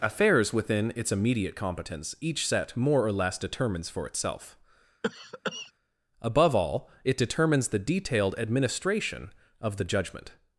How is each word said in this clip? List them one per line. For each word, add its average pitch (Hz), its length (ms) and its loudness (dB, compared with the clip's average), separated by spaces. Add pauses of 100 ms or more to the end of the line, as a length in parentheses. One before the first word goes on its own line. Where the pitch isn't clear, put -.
Affairs 123 500 4
within 110 440 0
its 113 160 -2
immediate 104 440 2
competence 85 680 -6
each 156 260 -4
set 101 260 0
more 131 320 2
or 110 60 0
less 92 260 0
determines 95 520 -4
for 82 160 -4
itself. - 520 -6 (1600)
Above 139 320 4
all 90 360 0 (160)
it 127 120 2
determines 143 520 2
the 107 100 0
detailed 104 580 0
administration 117 960 -2 (280)
of 104 160 -4
the 95 80 -2
judgment. - 500 -4 (240)